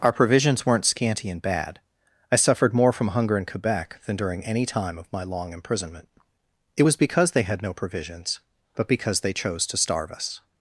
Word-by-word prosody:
Our 120 - +5
provisions 130 +2 +4
weren't 120 -2 +3
scanty 110 -4 +1
and 90 -2 -8
bad; 85 -3 -4 0.5
I - - +6
suffered - - +5
more 125 +1 +6
from 115 -3 -2
hunger 110 -2 +1
in 95 - -4
Quebec - - -4
than 105 - -2
during 95 -2 -4
any 115 +4 -1
time 95 -8 -4
of 80 - -17
my 95 -2 -6
long 90 -1 -7
imprisonment. 85 -2 -6 0.7
It 145 - +6
was 150 -1 +6
because 170 +4 +3
they 135 - +3
had 105 -4 -3
no 95 -3 -4
provisions, 85 -2 -6 0.3
but - - -3
because - - +1
they 95 - -2
chose 90 -5 -1
to - - -4
starve - - +1
us. - - -7
105 Hz, 200 wpm, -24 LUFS, 90-120 Hz, 0.7 s, I